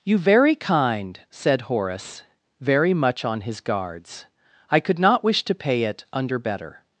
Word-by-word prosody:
"You 210 +2 +2
very 230 - +5
kind," 120 - -1
said 135 -5 0
Horace, 95 -7 -6 0.4
very 140 +7 +3
much 130 -7 0
on 110 -3 -4
his 110 +1 -9
guards; 90 -6 -7 0.5
"I 155 - +6
could 185 +3 -2
not 195 +6 +4
wish 220 -1 +2
to 195 - -1
pay 130 -9 -2
it 105 -2 -5
under 130 -1 -3
better." 110 -4 -8
130 Hz, 165 wpm, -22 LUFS, 110-185 Hz, 0.5 s, I